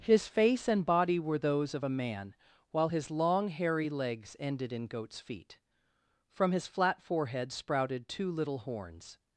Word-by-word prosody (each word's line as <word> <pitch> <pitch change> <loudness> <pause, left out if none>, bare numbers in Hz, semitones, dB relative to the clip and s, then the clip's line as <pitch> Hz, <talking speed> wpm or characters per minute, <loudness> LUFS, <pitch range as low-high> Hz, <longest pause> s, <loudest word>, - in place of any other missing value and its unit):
His 220 -3 +6
face 230 +3 +4
and 215 -5 +4
body 175 +1 +4
were 155 -2 0
those 145 -1 0
of 145 -1 -3
a 140 - 0
man, 110 -7 -4 0.4
while 160 0 +3
his 160 -2 -2
long 170 +6 +2
hairy 160 -3 0
legs 120 -7 -5
ended 135 -3 -4
in 115 -1 -5
Goat's 115 -1 -8
feet. - - -13 0.7
From 190 -2 +2
his 180 -3 0
flat 185 0 +2
forehead 130 -7 -2
sprouted 130 -5 -2
two 195 -2 -3
little 150 -5 -3
horns. 100 -8 -10
150 Hz, 165 wpm, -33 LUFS, 125-175 Hz, 0.7 s, His